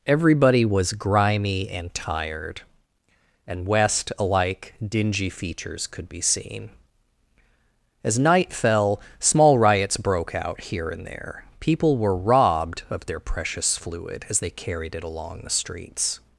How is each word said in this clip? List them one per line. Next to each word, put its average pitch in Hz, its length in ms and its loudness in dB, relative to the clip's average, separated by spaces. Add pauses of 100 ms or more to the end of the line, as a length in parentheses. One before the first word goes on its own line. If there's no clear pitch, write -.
Everybody 139 580 6
was 98 280 2
grimy 101 760 2
and 87 240 -8
tired; 80 680 -6 (880)
and 90 180 -6
West 107 540 2
alike 92 540 0 (120)
dingy 104 440 0
features 85 580 -8
could 87 220 -14
be 85 100 -14
seen. 104 520 -4 (1300)
As 110 160 0
night 170 320 4
fell 104 480 2 (200)
small 151 380 6
riots 104 380 4
broke 90 400 -2
out 85 260 -6
here 82 280 -6
and - 160 -10
there, - 400 -14 (140)
people 156 380 2
were 101 180 2
robbed 90 760 2
of - 160 -8
their 80 140 -8
precious - 580 -4
fluid 85 500 -10
as - 140 -2
they 87 100 -4
carried 82 460 -8
it 82 80 -8
along 82 400 -10
the - 60 -14
streets. - 720 -6 (180)